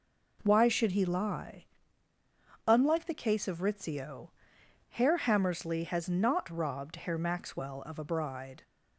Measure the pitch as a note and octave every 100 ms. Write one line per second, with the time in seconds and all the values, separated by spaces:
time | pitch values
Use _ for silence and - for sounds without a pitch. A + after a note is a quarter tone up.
0 | _ _ _ _ G3+ G#3 A#3+ - G#3+ F#3+
1 | F3+ F3 G#3 D3+ D3 F3 - _ _ _
2 | _ _ _ _ _ - - A#3 C#4+ D#4+
3 | - D#4 A3+ G#3 - E3+ F#3+ G#3 - C#3+
4 | C#3 B2+ C#3+ _ _ _ - _ _ -
5 | B3+ E4+ - G#3 F#3 F3 E3 E3 E3 F3
6 | E3+ F3 A3+ D#4+ - E3 D3+ C3+ C#3+ E3
7 | - E3 E3+ F3 - - C3+ C3+ - D3+
8 | D3+ E3 D3+ C3 C3+ C3 _ _ _